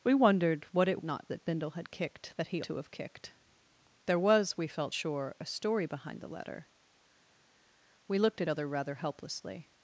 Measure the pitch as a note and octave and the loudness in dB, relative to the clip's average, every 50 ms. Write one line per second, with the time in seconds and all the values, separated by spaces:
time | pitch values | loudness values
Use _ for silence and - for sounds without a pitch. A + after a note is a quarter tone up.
0 | _ B3 C4+ C4+ C4 G#3 G3 F#3 E3+ E3 D#3+ D3 - - - F3+ F#3 F#3 F#3 - | _ 4 6 8 8 8 8 6 4 2 2 0 -4 -2 2 2 4 4 2 -2
1 | - E3 C#3+ - - _ F3+ F3 _ - E3 D#3+ D#3+ D3+ - F3 E3 - - - | -2 -4 -4 -6 -4 _ -8 -6 _ -2 -2 -2 -2 -4 -6 -8 -12 -12 -6 -6
2 | F3+ C#3+ _ - - - - - E3 - - E3 - - D#3+ C3+ D3 - - - | -6 -6 _ -12 -18 -10 -6 -6 -4 -4 -4 -6 -4 -4 -6 -8 -8 -10 -12 -12
3 | - - _ - - - - _ _ _ _ _ _ _ _ _ _ _ _ _ | -12 -12 _ -16 -18 -18 -20 _ _ _ _ _ _ _ _ _ _ _ _ _
4 | _ - F3+ F3 F3+ G3+ A3 G#3+ G3+ F#3 - - E3 D#3 - - D3 C3+ - - | _ 0 2 4 6 6 6 6 4 2 -2 -4 -4 -4 -2 -4 -4 -2 -4 -4
5 | - E3 D3 C#3+ C3+ C3 - _ D#3 - - - - G#3+ A3+ G#3+ F3 - - C#3 | -4 -2 -2 -2 -4 -6 -8 _ -10 -10 -8 -4 -2 0 0 0 0 -2 -4 -8
6 | - D#3 - - - - E3 - - - - - D#3+ _ _ _ _ _ _ _ | -8 -10 -12 -10 -12 -12 -10 -10 -10 -10 -10 -12 -12 _ _ _ _ _ _ _
7 | _ _ _ _ _ _ _ _ _ _ _ _ _ _ _ _ _ _ _ _ | _ _ _ _ _ _ _ _ _ _ _ _ _ _ _ _ _ _ _ _
8 | _ - G3 G3 G#3+ A3 - - F3+ D#3+ D3+ D3+ D3 C#3+ C#3+ C#3 C#3 D3 C#3+ - | _ -2 2 4 4 4 2 2 0 0 0 0 -2 -2 -2 -2 -2 -4 -6 -4
9 | E3 D3+ C#3 - - D#3+ - - - - F#3+ F3+ D3+ _ _ _ | -4 -4 -4 -6 -10 -10 -10 -10 -8 -10 -10 -10 -14 _ _ _